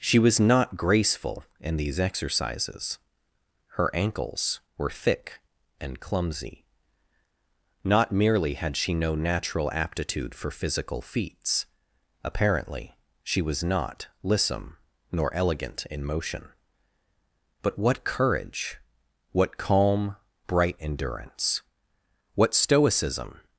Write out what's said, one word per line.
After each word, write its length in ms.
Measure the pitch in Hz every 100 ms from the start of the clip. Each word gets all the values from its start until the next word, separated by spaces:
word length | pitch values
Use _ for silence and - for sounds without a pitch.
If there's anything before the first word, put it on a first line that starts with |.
She 140 | - 117
was 220 | 117 110
not 360 | 107 127 123
graceful 680 | 85 85 110 104 - 64 53 - _
in 180 | 71 78
these 220 | 73 69
exercises. 960 | 92 - 71 - 58 - - - - - _ _ _ _ _ _ _ -
Her 180 | 87
ankles 640 | 82 104 - 62 - - - _
were 140 | - 73
thick 500 | - - - - - _ _ _ _
and 200 | 73 64
clumsy. 680 | - 95 87 76 58 - _ _ _ _ _ _ _ _ _ _ _ _
Not 260 | 95 104 113
merely 440 | 98 107 110 78
had 240 | 71 80 69
she 160 | -
no 200 | 82 80
natural 560 | 78 82 87 - 82 76
aptitude 600 | 78 80 - 73 76 60
for 160 | - -
physical 520 | - 82 - - 60
feats 640 | - 120 92 _ - - - _ _ _ _ _
apparently 760 | - - 104 82 - 67 55 _ _ _
she 180 | - 101
was 240 | 78 73
not 440 | 87 92 64 - - _
lissom, 540 | 95 104 - 53 50 - _ _ _
nor 200 | 85 73
elegant 520 | 87 92 76 64 - -
in 140 | 73
motion. 440 | 71 78 - 69 - _ _ _ _ _ _ _ _ _ _ _
But 160 | 127 -
what 260 | 110 135
courage! 720 | - - 135 73 50 - - - _ _ _ _ _
What 260 | 90 95 -
calm, 580 | - 98 101 101 101 98 _ _ -
bright 300 | 87 87 -
endurance! 800 | 76 71 67 53 - - - - _ _ _ _ _ _ _
What 200 | - 110
stoicism! 840 | - - 143 143 - 71 65 53 - _